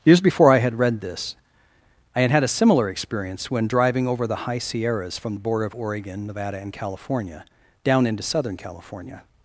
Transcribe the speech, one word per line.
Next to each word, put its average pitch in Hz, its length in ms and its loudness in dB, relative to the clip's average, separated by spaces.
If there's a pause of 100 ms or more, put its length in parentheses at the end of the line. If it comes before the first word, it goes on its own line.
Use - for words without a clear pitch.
Years 175 180 8
before 170 300 6
I 131 60 6
had 117 220 0
read 120 220 2
this, 90 340 -10 (800)
I 123 60 2
had 123 100 2
had 147 120 4
a 127 40 0
similar 147 420 4
experience 95 600 -6
when 113 160 0
driving 127 400 2
over 123 180 -2
the 107 100 -2
high 123 220 -6
Sierras 113 600 -4
from 107 180 -6
the 101 80 -6
border 110 260 -2
of 104 100 -8
Oregon, 104 520 -8
Nevada, 101 320 -8
and 98 140 -10
California 98 720 -8 (400)
down 131 220 2
into 107 160 -4
southern 123 360 -4
California. 90 640 -14 (240)